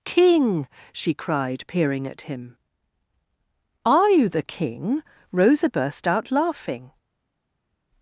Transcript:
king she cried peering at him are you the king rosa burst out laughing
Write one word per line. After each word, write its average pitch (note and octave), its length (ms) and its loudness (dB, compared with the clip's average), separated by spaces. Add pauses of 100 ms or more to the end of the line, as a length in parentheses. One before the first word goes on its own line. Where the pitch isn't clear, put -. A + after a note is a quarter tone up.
king C#4+ 640 2 (240)
she - 220 -2
cried C3+ 540 -4
peering C#3 400 -2
at B2+ 140 -12
him B2 360 -14 (1300)
are E4 240 4
you D4+ 200 4
the D#3+ 140 -2
king D#3+ 600 -4 (280)
rosa G#3+ 380 4
burst C#3 380 -4
out F#3+ 240 -2
laughing B3+ 600 -4 (1120)